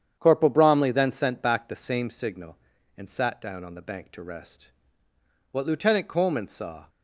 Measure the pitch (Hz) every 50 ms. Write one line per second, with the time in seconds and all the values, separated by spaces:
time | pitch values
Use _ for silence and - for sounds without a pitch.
0 | _ _ _ _ - 165 156 151 165 147 117 147 156 156 151 143 143 131 117 135
1 | 135 131 113 - 143 127 127 - - 123 117 110 - - 101 - - - 127 123
2 | 123 113 - - - 113 92 92 90 80 80 _ _ _ _ _ _ _ _ -
3 | 98 92 - - 127 120 - _ - 104 95 92 90 87 87 87 85 - 101 92
4 | - _ - - 85 85 85 82 78 - - - - _ _ _ _ _ _ _
5 | _ _ _ _ _ _ _ _ _ _ - 135 135 151 156 147 - 214 220 202
6 | - - - 165 185 185 156 120 101 - - - 104 85 80 78 80 _ _ _